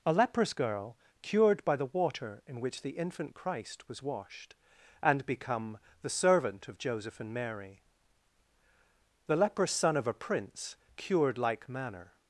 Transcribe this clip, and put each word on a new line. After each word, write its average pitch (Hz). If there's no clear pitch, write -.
A 160
leprous 220
girl 107
cured 208
by 156
the 135
water 131
in 123
which 127
the 135
infant 170
Christ -
was 120
washed, 127
and 143
become 113
the 139
servant 135
of 104
Joseph 110
and 110
Mary. 107
The 156
leprous 190
son 160
of 123
a 113
Prince -
cured 143
like 117
manner. 117